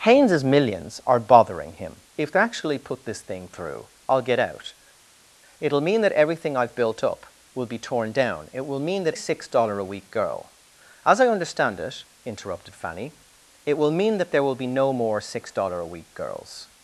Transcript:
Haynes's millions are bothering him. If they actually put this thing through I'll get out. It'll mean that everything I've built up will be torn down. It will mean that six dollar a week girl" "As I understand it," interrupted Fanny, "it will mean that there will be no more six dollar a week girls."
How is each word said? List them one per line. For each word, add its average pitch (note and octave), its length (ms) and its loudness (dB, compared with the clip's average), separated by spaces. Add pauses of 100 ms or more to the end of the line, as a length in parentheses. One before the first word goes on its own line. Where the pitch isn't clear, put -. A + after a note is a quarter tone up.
Haynes's A3+ 380 6
millions B2+ 640 2
are B2+ 140 4
bothering G#2+ 540 6
him. - 220 -12 (220)
If D3+ 140 -4
they - 80 2
actually D#3 400 -2
put - 260 -10
this A2 160 -10
thing F#2 320 -12
through D2 320 -10 (240)
I'll B2+ 180 2
get B2 120 2
out. F#2 340 -4 (880)
It'll C#3+ 180 2
mean G3 220 0
that G3+ 100 2
everything D3+ 460 0
I've A#2+ 180 -2
built A2+ 260 0
up G#2 240 -2 (280)
will B2 160 -6
be A#2 80 -6
torn A2+ 340 -4
down. G#2 400 -2
It C3 140 -8
will C#3 140 -6
mean F3+ 240 -4
that D#3 100 0
six - 340 -6
dollar A2+ 300 2
a G2 80 -4
week G2 240 -10
girl" C#2+ 420 -4 (540)
"As G3 160 6
I B3+ 60 6
understand D#3 520 -2
it," - 280 -10 (180)
interrupted G2+ 500 -10
Fanny, G2 380 -10 (540)
"it D3 100 2
will D3+ 140 2
mean G3+ 260 0
that F3 140 -2
there C#3+ 120 2
will C3+ 140 -2
be B2+ 240 -4
no C3+ 120 2
more A2+ 280 -2
six - 300 -12
dollar F#2 280 -4
a E2+ 80 -6
week E2+ 280 -16
girls." - 560 -12 (140)